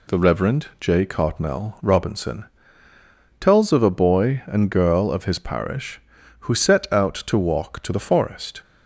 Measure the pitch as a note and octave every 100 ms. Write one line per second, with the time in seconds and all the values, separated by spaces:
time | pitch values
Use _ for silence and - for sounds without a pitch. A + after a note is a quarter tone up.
0 | - F2+ F2+ E2+ F#2+ C#3 - _ - F2
1 | F#2+ - D#2 - D#2 C#2 G#2+ - G#2 F#2
2 | - G2+ - D#2+ - _ _ _ _ _
3 | _ _ _ _ F#3+ G#3 G#3+ C#3+ A2 F#2
4 | F2+ F#2 A2+ C3+ - G#2 G2+ F#2+ F2 E2+
5 | G#2 F2+ - E2+ - A#1 - C3 - -
6 | _ _ - - - A#2 - G3 - G#2
7 | G2 - - A2+ F2 D2+ D2+ - - F#2+
8 | - F3 - - - - _ _